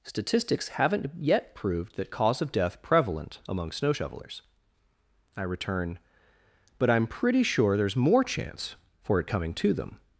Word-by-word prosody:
"Statistics 230 0 -1
haven't 205 -10 +1
yet 155 -2 +1
proved 90 -3 -4
that 95 - -6
cause 110 +4 +1
of 155 -4 -2
death 90 -1 -1
prevalent 155 - +1
among 85 -4 -5
snow 145 +1 +1
shovelers," 150 - -5 0.9
I 100 - -5
return, 90 -1 -4 0.8
"but 125 - +3
I'm 115 -1 +4
pretty 250 - +2
sure 100 - +3
there's 100 -1 0
more 160 - +6
chance 250 - -5 0.3
for - - +2
it - - -6
coming 85 0 -2
to - - +2
them!" - - -8
110 Hz, 155 wpm, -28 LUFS, -, 0.9 s, more